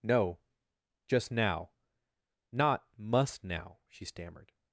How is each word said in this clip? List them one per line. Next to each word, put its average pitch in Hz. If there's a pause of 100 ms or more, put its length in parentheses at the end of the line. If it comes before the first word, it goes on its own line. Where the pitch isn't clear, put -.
"No, 107 (680)
just -
now. 98 (800)
Not 139 (100)
must 117
now," 90
she -
stammered. 85 (200)